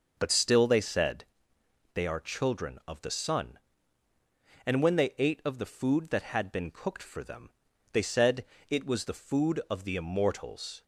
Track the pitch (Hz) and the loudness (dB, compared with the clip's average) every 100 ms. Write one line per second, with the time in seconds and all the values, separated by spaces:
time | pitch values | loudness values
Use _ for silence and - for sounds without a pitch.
0 | _ _ 101 - - 120 120 117 - 92 | _ _ 0 0 6 6 8 4 2 0
1 | 76 60 - _ _ _ _ _ _ - | 0 -4 -16 _ _ _ _ _ _ -4
2 | 87 80 - - 131 113 73 65 - 80 | -2 -4 -6 -4 -2 -2 -6 -10 -14 -10
3 | - - - 156 67 - _ _ _ _ | -8 -6 -2 -4 -4 -14 _ _ _ _
4 | _ _ _ _ _ - - 131 160 175 | _ _ _ _ _ -8 -2 2 4 4
5 | 135 - 143 156 147 131 104 - 131 147 | 2 2 -2 0 -6 -6 -10 -2 2 2
6 | 160 107 - 113 101 95 85 - 190 - | 0 -4 -2 -4 -2 -6 -6 -6 -8 -8
7 | - - - 120 120 _ _ _ _ 113 | -14 -12 -12 -14 -16 _ _ _ _ -2
8 | 98 - 120 127 - - _ 143 131 117 | 0 4 4 2 -10 -20 _ -4 0 -4
9 | - - - 139 156 156 - 95 95 90 | -4 -10 -2 0 0 -2 -4 -6 -4 -4
10 | 82 95 101 - 62 52 - - | -2 2 2 0 -12 -12 -12 -14